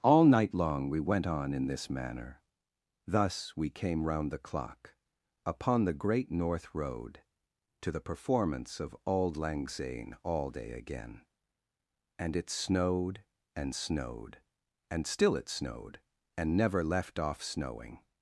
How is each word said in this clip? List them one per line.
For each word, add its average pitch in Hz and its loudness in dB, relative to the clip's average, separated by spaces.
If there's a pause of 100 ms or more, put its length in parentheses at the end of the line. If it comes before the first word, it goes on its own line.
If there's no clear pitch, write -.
All 151 10
night 117 8
long 76 2
we 76 0
went 87 2
on 71 0
in 67 0
this 67 -4
manner. 62 -8 (640)
Thus 98 0
we 78 -2
came 80 -2
round 78 0
the 76 -6
clock, - -8 (500)
upon 117 2
the 87 2
Great 104 0
North 85 -2
Road, 62 -6 (600)
to 87 -2
the 78 -4
performance 82 -2
of - -6
Auld 92 0
Lang 76 -4
Syne 64 -8
all 76 -2
day 60 -10
again. 57 -12 (920)
And 85 -2
it 87 -2
snowed 90 0 (300)
and 69 -4
snowed, 60 -6 (500)
and 82 -2
still 202 2
it - -6
snowed, 57 -8 (360)
and 82 0
never 98 4
left 87 -2
off 76 -2
snowing. 58 -8 (220)